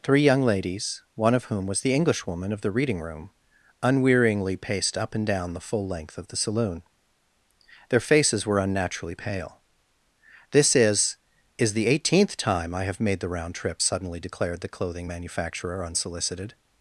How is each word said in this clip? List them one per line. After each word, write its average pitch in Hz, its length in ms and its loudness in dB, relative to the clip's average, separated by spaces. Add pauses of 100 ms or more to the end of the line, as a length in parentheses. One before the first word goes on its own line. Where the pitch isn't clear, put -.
Three 139 200 4
young 139 180 6
ladies, 98 640 0 (100)
one 110 220 4
of 127 100 0
whom 98 220 -2
was 98 140 -2
the 131 120 2
Englishwoman 104 580 0
of 104 100 -6
the 107 100 -2
reading 113 300 -2
room, 80 280 -10 (540)
unwearyingly 123 760 4
paced - 400 -4
up 107 160 -4
and 107 140 -2
down 90 260 -2
the 85 80 -8
full 101 260 -4
length 80 300 -8
of 87 120 -12
the - 60 -12
saloon. 104 460 -2 (1080)
Their 123 100 4
faces 143 440 2
were 104 140 2
unnaturally 95 580 -2
pale. - 460 -8 (920)
"This 147 220 6
is 107 420 4 (420)
is 110 140 2
the 107 120 0
eighteenth 160 500 4
time 85 380 -2
I 95 120 -2
have 95 140 -4
made 101 200 0
the 90 100 -4
round 85 240 -6
trip," - 300 -4
suddenly 87 400 -2
declared 87 400 -4
the - 80 -8
clothing 87 400 -6
manufacturer, 87 760 -6
unsolicited. 87 680 -6 (280)